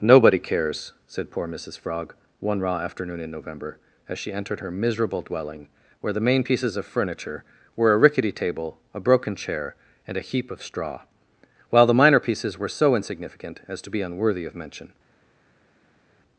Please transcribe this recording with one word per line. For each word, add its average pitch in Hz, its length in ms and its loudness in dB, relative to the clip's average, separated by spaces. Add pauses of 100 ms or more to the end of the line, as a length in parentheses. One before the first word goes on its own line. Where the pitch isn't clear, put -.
"Nobody 110 360 8
cares," 80 540 -4 (120)
said - 240 -10
poor 90 160 -6
Missus 82 320 -12
Frog, 85 380 -8 (240)
one 101 220 -2
raw 92 160 -2
afternoon 87 420 -8
in 80 120 -8
November, 78 480 -12 (280)
as - 100 -6
she - 140 -8
entered 98 300 -6
her 95 100 -8
miserable 101 520 -2
dwelling, 76 440 -8 (320)
where 107 140 -4
the 104 80 -2
main 131 240 2
pieces 123 340 -2
of 98 80 -6
furniture 85 580 -6 (320)
were 113 180 4
a 107 40 4
rickety 120 340 4
table, 82 460 -6 (160)
a 104 60 -8
broken 113 360 2
chair, 76 380 -6 (320)
and 98 100 -10
a 92 120 -6
heap 127 240 -4
of 92 100 -12
straw, 76 400 -8 (720)
while 120 160 8
the 117 100 4
minor 143 220 8
pieces 107 400 -4
were 98 100 -4
so 143 260 2
insignificant 85 720 -8
as 92 140 -10
to - 80 -16
be 101 140 -4
unworthy 90 420 -2
of 78 80 -10
mention. - 400 -14 (1500)